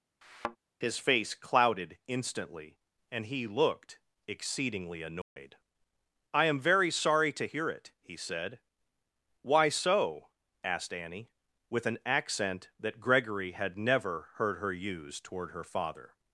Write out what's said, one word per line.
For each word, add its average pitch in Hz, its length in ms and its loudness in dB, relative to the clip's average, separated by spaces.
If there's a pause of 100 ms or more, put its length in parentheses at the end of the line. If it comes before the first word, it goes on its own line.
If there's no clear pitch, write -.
(800)
His 117 160 -2
face 117 380 4
clouded 98 720 2
instantly, 85 720 -6 (320)
and 113 140 -4
he 127 200 -4
looked 110 540 0 (260)
exceedingly 92 800 -4
annoyed. 82 520 -10 (800)
"I 151 120 4
am 147 120 2
very 175 320 4
sorry 156 440 4
to 120 120 -2
hear 139 260 -2
it," - 300 -10
he 87 160 -14
said. 98 460 -6 (800)
"Why 151 260 6
so?" 147 640 2 (340)
asked 90 300 -4
Annie, 87 380 -10 (380)
with 117 160 -2
an 117 200 0
accent 107 640 0 (100)
that 107 220 -6
Gregory 110 500 2
had 95 260 -4
never 104 580 0
heard 101 240 0
her 98 120 -2
use 87 480 -8
toward 90 320 -10
her 85 140 -8
father. 80 500 -6 (180)